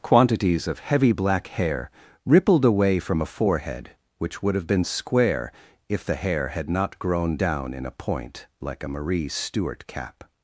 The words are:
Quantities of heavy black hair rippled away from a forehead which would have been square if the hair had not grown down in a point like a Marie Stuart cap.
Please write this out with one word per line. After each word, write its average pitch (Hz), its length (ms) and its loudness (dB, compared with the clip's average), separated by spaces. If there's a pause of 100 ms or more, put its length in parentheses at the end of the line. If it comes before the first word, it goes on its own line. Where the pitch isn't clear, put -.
Quantities 107 640 4
of 80 120 -4
heavy 135 320 2
black 95 400 0
hair 73 420 -2 (340)
rippled 156 400 6
away 98 340 4
from 82 220 -2
a 78 60 -2
forehead 76 640 -2 (280)
which - 220 -6
would 98 140 0
have 90 120 -2
been 92 180 2
square 87 680 0 (380)
if 101 160 -4
the 82 100 -2
hair 78 340 -2
had 76 200 -6
not 95 300 -2
grown 85 380 0
down 73 380 -2
in 65 120 -8
a 65 60 -8
point 64 540 -6 (160)
like 69 220 -8
a 71 60 -8
Marie 73 420 -2
Stuart - 580 -6
cap. - 380 -12 (180)